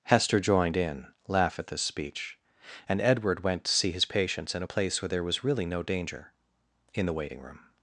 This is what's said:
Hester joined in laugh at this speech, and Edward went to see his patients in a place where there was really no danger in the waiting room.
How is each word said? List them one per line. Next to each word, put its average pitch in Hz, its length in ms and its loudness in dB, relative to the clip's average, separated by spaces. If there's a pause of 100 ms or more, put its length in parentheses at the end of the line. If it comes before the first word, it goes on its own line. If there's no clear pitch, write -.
Hester 113 360 6
joined 92 360 4
in 78 320 -2 (200)
laugh 92 320 2
at - 80 -8
this 76 140 -6
speech, - 560 -8 (500)
and 101 140 0
Edward 107 420 2
went 92 200 0
to - 80 -4
see - 200 2
his 90 140 0
patients 92 480 -2
in 90 100 -4
a 90 40 -4
place 95 360 -2
where 92 80 -6
there 90 140 0
was 87 220 -2
really 127 200 0
no 87 180 -2
danger 87 500 -6 (640)
in 101 100 0
the 87 80 0
waiting 71 280 -6
room. 67 200 -16 (220)